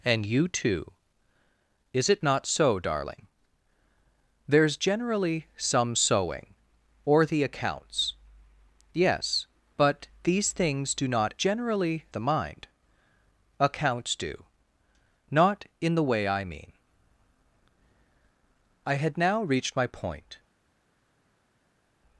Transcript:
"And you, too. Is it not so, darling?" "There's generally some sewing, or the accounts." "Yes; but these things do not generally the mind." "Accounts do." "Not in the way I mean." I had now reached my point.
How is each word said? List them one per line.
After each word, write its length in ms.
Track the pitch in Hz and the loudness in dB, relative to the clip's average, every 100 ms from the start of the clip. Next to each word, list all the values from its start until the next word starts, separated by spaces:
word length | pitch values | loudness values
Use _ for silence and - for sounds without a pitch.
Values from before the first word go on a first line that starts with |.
"And 220 | 123 113 | 2 0
you, 220 | 104 120 175 | 2 0 0
too. 440 | - 123 87 - _ _ _ _ _ _ _ _ _ _ | 0 0 -2 -4 _ _ _ _ _ _ _ _ _ _
Is 160 | 127 127 | -2 0
it 140 | 202 | 2
not 240 | 147 135 - | 2 0 -2
so, 320 | - 147 98 | 2 2 2
darling?" 480 | 87 76 71 - - _ _ _ _ _ _ _ _ _ _ _ - | -2 -4 -4 -12 -20 _ _ _ _ _ _ _ _ _ _ _ 2
"There's 300 | 147 156 143 | 4 4 2
generally 720 | 190 208 240 214 180 160 - - | -2 -2 -2 -2 -2 -4 -8 -8
some 400 | - 131 120 117 | 0 0 2 0
sewing, 580 | - 110 87 69 - - _ _ _ _ | 2 2 0 -6 -12 -20 _ _ _ _
or 200 | 143 147 | 2 4
the 180 | 160 156 | 4 0
accounts." 720 | 135 - 113 69 - - - - - - - _ _ _ _ | -2 -4 -6 -6 -8 -4 -4 -6 -20 -20 -20 _ _ _ _
"Yes; 540 | 156 180 92 - - - _ _ | 0 0 0 -2 -4 -6 _ _
but 320 | - 143 143 - - | 2 2 2 -12 -4
these 300 | - 185 202 | 0 0 0
things 420 | - 170 139 139 | -2 -2 0 -4
do 140 | - 135 | -4 -2
not 260 | 120 107 | 0 -2
generally 720 | - 190 220 240 208 170 160 _ | 0 -2 0 -2 -2 -2 -4 _
the 80 | 107 | -4
mind." 480 | 120 151 78 - - _ _ _ _ _ _ _ _ _ | 0 0 -2 -10 -20 _ _ _ _ _ _ _ _ _
"Accounts 560 | 139 - 147 120 - - | -2 0 -2 -2 -6 -6
do." 300 | 80 - - _ _ _ _ _ _ _ _ | -6 -10 -18 _ _ _ _ _ _ _ _
"Not 340 | 143 185 202 - _ | 4 4 2 -12 _
in 140 | 165 165 | 0 2
the 80 | |
way 240 | 143 110 98 | 2 2 2
I 160 | 98 | -2
mean." 300 | 95 76 - _ _ _ _ _ _ _ _ _ _ _ _ _ _ _ _ _ _ _ _ _ 139 | -4 -12 -16 _ _ _ _ _ _ _ _ _ _ _ _ _ _ _ _ _ _ _ _ _ -4
I 80 | |
had 240 | 143 156 147 | -2 -2 0
now 240 | 175 214 | 0 0
reached 340 | 190 131 - - | 0 0 0 -2
my 120 | 123 | -2
point. 500 | - 95 73 _ - _ _ _ _ _ _ _ _ _ _ _ _ _ _ _ _ _ | -4 -8 -8 _ -20 _ _ _ _ _ _ _ _ _ _ _ _ _ _ _ _ _